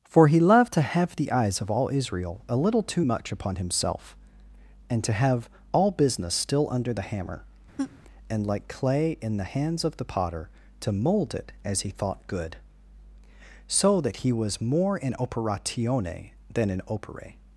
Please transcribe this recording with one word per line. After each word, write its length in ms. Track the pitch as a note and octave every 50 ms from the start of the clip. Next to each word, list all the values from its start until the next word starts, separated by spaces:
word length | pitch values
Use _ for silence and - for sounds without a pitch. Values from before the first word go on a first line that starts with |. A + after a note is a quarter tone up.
| _
For 240 | - - E3+ D#3+
he 120 | D3 D#3+ E3
loved 340 | E3 F3+ A3 A#3+ B3 - -
to 80 | E3+
have 340 | D3 - - E3+ F3 E3+ -
the 160 | - D3 -
eyes 300 | A#2 B2+ A2+ G2+ F#2 -
of 100 | F#2 F#2
all 180 | G#2 A#2 C3 -
Israel 540 | C#3 C#3 B2+ - G2 F2+ F2+ F2 E2 - - -
a 60 | A#2+
little 280 | B2+ D#3 G#3+ A3+ A3+ G3+
too 220 | - - F3+ E3+
much 280 | B2+ A2+ - - -
upon 260 | A2 - - G2+ F#2
himself, 600 | F2+ F#2 F2 - - - F2+ E2 - - - - - - - - - - - - - - - - - - -
and 140 | B2 A2+ A2
to 100 | - A2
have 360 | G2 C3 C3+ B2+ A#2+ A2+ - - - - - -
all 180 | D#3 F#3+ G3+
business 440 | F#3 - D3 C3 - - F2+ E2+ -
still 340 | - - - C#3 C#3+ D3 -
under 240 | B2+ B2+ A#2 B2 A#2
the 100 | G2 F#2+
hammer, 420 | - - G2+ F2 - E2+ - - - - - - - - - C4+ - - - - - - - - -
and 160 | A2+ G#2+ G#2
like 240 | G2+ G2+ G2+ - -
clay 480 | - - - B2+ C3 D3 D#3 E3 D#3 -
in 160 | - A2 A2
the 80 | G2+ F#2+
hands 400 | F#2+ - C#3 D3 D#3+ E3+ D#3+ -
of 120 | D#3+ -
the 80 | - B2+
potter, 460 | - - G2 F2+ E2+ E2+ E2 D#2+ - - - - - - -
to 120 | - A#2+
mould 420 | G2+ G2 A2+ D#3+ G3+ G#3+ E3 - -
it 180 | - - - - -
as 180 | - G2+ G2+ -
he 100 | - G#2
thought 360 | - - G#2+ G2 - - -
good; 300 | - G2+ F2+ D#2+ D#2 - - - - - - - - - - - - - - - - - - - - - - -
so 340 | - - - - G3 G3+ F#3
that 160 | D3 A2+ F#2+
he 160 | - - B2+
was 280 | A#2+ A2+ A2 G#2 F#2+ -
more 380 | A2+ A#2 C#3 E3 F#3 G3 G3 F3
in 160 | C3+ C3+
operatione 1200 | B2+ - B2+ A#2+ - A#2+ A2+ G#2+ G2+ F#2+ - - - B2+ A2+ A2+ A2+ A#2 F#2+ E2+ E2+ F2 F#2 - - - - -
than 200 | - A#2+ A2 G2+
in 100 | F#2 F#2+ - -
opere. 460 | A2 A2 - - - - - - - - - - -